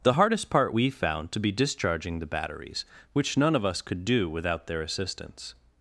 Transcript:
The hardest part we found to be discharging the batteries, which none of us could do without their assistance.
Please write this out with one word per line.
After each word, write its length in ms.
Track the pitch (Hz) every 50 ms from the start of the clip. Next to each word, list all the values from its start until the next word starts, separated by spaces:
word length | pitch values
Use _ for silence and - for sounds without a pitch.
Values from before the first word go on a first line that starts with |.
| -
The 100 | 127
hardest 380 | 123 160 202 220 226 202 - -
part 260 | - 151 131 92
we 180 | - 113 123 135
found 420 | 135 - - 82 78 80 78 82
to 80 | - 107
be 100 | 101 104
discharging 680 | 101 101 135 143 - - - 92 82 82 - 87 85 82
the 80 | 82
batteries, 580 | 78 78 78 78 76 76 73 - - - - - _ - - - _ _
which 240 | 143 139 - - 139
none 160 | 143 160 160
of 100 | 127 101
us 160 | 95 87 -
could 240 | - - 104 90 90
do 240 | 113 127 120 95 80
without 380 | 78 82 82 87 85 82 -
their 160 | - 82 80
assistance. 720 | 80 82 - - 95 90 - - - - - - - - - _ _ _ _ _